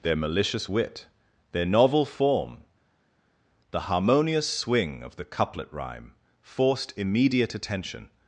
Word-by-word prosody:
Their 80 -1 +1
malicious 100 +8 -1
wit, 110 +5 -3 0.4
their 85 0 -1
novel 130 +10 +5
form, 140 - 0 1.1
the - - -3
harmonious 150 - +2
swing 85 - -1
of 60 - -15
the - - -9
couplet - - -4
rhyme, - - -11 0.3
forced 135 0 0
immediate 120 +5 +2
attention. 100 -4 -7
115 Hz, 115 wpm, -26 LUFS, 90-135 Hz, 1.1 s, novel